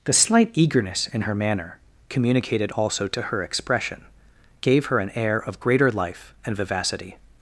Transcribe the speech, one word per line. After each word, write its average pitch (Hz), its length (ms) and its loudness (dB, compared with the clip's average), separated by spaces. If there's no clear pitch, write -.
The 143 80 0
slight 226 420 6
eagerness 131 580 2
in 113 80 -2
her 104 140 -2
manner, 101 420 -2
communicated 120 640 0
also 107 380 -2
to 117 140 -6
her 107 200 -4
expression, - 640 -4
gave 135 240 2
her 127 120 0
an 98 160 -2
air 110 240 0
of 104 220 -8
greater 131 320 4
life 92 460 -6
and 113 100 -4
vivacity. 95 600 -6